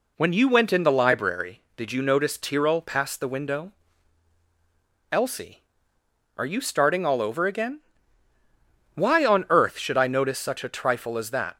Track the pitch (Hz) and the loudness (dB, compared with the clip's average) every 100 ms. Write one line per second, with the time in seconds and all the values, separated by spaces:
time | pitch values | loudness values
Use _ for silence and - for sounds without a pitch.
0 | _ _ 165 175 269 240 226 180 160 135 | _ _ 0 2 4 4 4 2 4 4
1 | 123 120 98 87 90 95 _ - 113 127 | 4 4 0 -4 -8 -10 _ -12 -6 -4
2 | 139 139 147 - - 143 151 165 - 139 | 2 2 0 -6 -4 0 0 0 -2 -4
3 | 139 - 135 135 143 143 180 _ _ _ | -4 -6 -6 -6 -6 -8 -8 _ _ _
4 | _ _ _ _ _ _ _ _ _ _ | _ _ _ _ _ _ _ _ _ _
5 | _ 165 254 - 85 - _ _ _ _ | _ -2 0 -6 -14 -18 _ _ _ _
6 | _ _ _ - 127 214 277 - 147 175 | _ _ _ -8 -6 -6 -4 2 2 2
7 | 165 127 107 131 185 202 226 302 _ _ | -2 0 -2 -2 -4 -2 -8 -8 _ _
8 | _ _ _ _ _ _ _ _ _ - | _ _ _ _ _ _ _ _ _ -2
9 | 208 330 269 196 - 165 110 - - 131 | 2 4 4 2 4 4 4 -2 -2 0
10 | 131 131 135 131 - 131 123 - 131 120 | 2 0 -2 -4 -8 -8 -8 -4 -2 -2
11 | 120 117 107 127 90 | -4 -6 -4 -6 -4